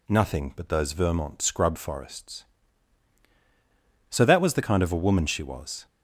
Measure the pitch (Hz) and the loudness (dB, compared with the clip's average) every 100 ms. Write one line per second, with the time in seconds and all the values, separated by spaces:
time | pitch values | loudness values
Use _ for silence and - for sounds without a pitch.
0 | - 104 95 78 69 - 82 80 73 78 | 2 2 2 -2 -6 -10 -4 -2 -2 0
1 | 87 82 76 - - - 85 80 - 71 | 0 0 -4 -4 -6 0 0 0 -8 -10
2 | 65 - - - _ _ _ _ _ _ | -12 -18 -16 -18 _ _ _ _ _ _
3 | _ _ _ _ _ _ _ _ _ _ | _ _ _ _ _ _ _ _ _ _
4 | _ - 120 180 180 - - 98 87 85 | _ 2 6 6 4 0 0 2 2 2
5 | 95 95 76 - 69 65 67 - - _ | 2 2 2 -4 -8 -12 -12 -14 -16 _